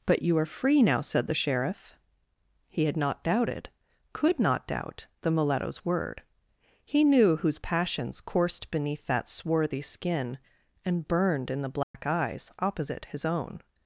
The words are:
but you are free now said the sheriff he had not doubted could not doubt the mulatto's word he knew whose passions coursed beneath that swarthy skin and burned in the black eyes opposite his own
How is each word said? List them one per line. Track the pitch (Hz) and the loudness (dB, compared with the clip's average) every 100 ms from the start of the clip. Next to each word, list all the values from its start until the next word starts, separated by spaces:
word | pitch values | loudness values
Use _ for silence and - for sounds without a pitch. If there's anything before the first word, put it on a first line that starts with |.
but | - 175 | 2 2
you | 170 160 | 2 2
are | 156 | 0
free | - 262 294 | -2 2 4
now | 208 123 | 4 4
said | - 143 117 | 0 -2 0
the | |
sheriff | - - 127 135 202 - - _ _ _ _ _ _ _ | -2 0 0 -2 -6 -14 -20 _ _ _ _ _ _ _
he | - | -2
had | 151 151 | 0 0
not | 143 - | -2 -2
doubted | 165 214 202 - - _ _ _ _ | 0 0 0 -4 -12 _ _ _ _
could | - 311 359 | 0 0 2
not | 170 127 - | 2 2 -2
doubt | - - - - _ | -6 -6 -12 -20 _
the | 165 | 0
mulatto's | 160 147 135 - - | 2 2 0 -2 -6
word | 170 175 - - _ _ _ _ _ _ | -4 -2 -4 -8 _ _ _ _ _ _
he | _ 294 | _ 4
knew | 302 269 208 156 | 6 8 6 6
whose | 160 151 | 2 0
passions | - 170 180 - 123 - | -2 -2 0 -4 -6 -8
coursed | - 185 175 - - | -2 0 0 -2 -4
beneath | 156 147 147 | -2 -2 -4
that | - 123 - | -2 -4 -2
swarthy | - 160 160 156 139 | -8 0 0 0 -2
skin | 143 - 180 165 127 131 _ _ _ _ | -6 -6 -2 -2 -2 -8 _ _ _ _
and | 190 175 156 | -2 -2 0
burned | 170 190 147 123 | 2 2 0 -2
in | 135 | -4
the | 139 | -4
black | 143 139 - 143 | -4 -6 -6 -4
eyes | 170 127 78 - - | -2 -2 -6 -12 -4
opposite | 190 - 143 - | -4 -4 -6 -6
his | - - | -8 -4
own | 160 165 - - _ _ | -2 -2 -4 -10 _ _